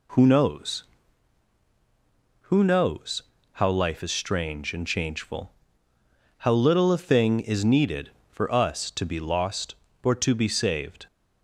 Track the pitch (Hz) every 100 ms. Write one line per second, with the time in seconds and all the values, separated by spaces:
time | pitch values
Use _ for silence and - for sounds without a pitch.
0 | _ - 131 135 120 73 - - _ _
1 | _ _ _ _ _ _ _ _ _ _
2 | _ _ _ _ _ 190 196 185 135 78
3 | - - _ _ _ - 98 92 87 80
4 | 85 - - 92 80 76 73 85 85 -
5 | 80 80 - 80 - _ _ _ _ _
6 | _ _ _ _ 123 117 127 175 180 175
7 | - 127 113 113 110 107 107 139 139 73
8 | 73 _ _ - 110 123 95 - - -
9 | 87 82 80 87 92 - - - _ _
10 | 123 123 - 113 110 - 104 78 69 -
11 | - _ _ _